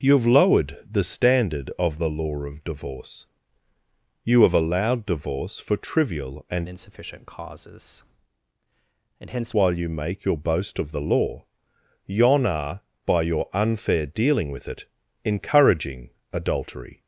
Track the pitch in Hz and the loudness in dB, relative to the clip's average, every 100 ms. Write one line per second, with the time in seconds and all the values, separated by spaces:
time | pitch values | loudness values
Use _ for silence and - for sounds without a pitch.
0 | 131 139 117 127 190 110 71 - - 107 | 6 4 6 6 6 4 2 -10 -4 -2
1 | 92 - 120 131 101 76 65 - 87 78 | -2 2 2 2 0 -4 -6 -2 -2 0
2 | 80 78 78 73 71 73 - 73 76 65 | -2 -2 -4 -4 -8 -8 -10 -8 -8 -10
3 | - - - _ _ _ _ _ _ _ | -12 -16 -18 _ _ _ _ _ _ _
4 | _ _ - 120 101 85 80 90 110 123 | _ _ 2 6 6 6 2 0 0 -2
5 | 104 80 76 67 85 - - 104 - - | -2 -4 -2 -6 -6 -10 -4 -4 0 0
6 | 139 78 65 71 - 90 85 92 - - | 0 -4 -8 -12 -6 -4 -4 -8 -14 -14
7 | - - - - 82 80 - 95 - - | -14 -16 -18 -14 -14 -14 -16 -14 -10 -12
8 | _ _ _ _ _ _ _ _ _ _ | _ _ _ _ _ _ _ _ _ _
9 | _ _ 92 123 117 107 92 87 85 80 | _ _ -8 -6 0 2 2 2 -2 -2
10 | 78 - 98 82 80 82 101 - 78 73 | -4 -2 -2 0 0 0 -2 -6 -4 -4
11 | 76 127 78 64 _ _ _ _ _ _ | 0 0 0 -6 _ _ _ _ _ _
12 | - 101 120 143 117 78 71 95 _ _ | -6 2 4 4 2 0 -4 -8 _ _
13 | - 87 82 80 - 95 110 110 - 85 | 0 2 2 -2 -2 0 0 0 0 0
14 | 73 107 123 - 73 67 - 65 - _ | -2 -2 0 0 -2 -6 -10 -12 -14 _
15 | _ _ 110 104 - 147 135 82 - 64 | _ _ -4 -2 2 6 6 4 -2 -10
16 | 60 _ _ 90 85 73 65 69 60 - | -14 _ _ -4 -2 -2 -4 -12 -14 -16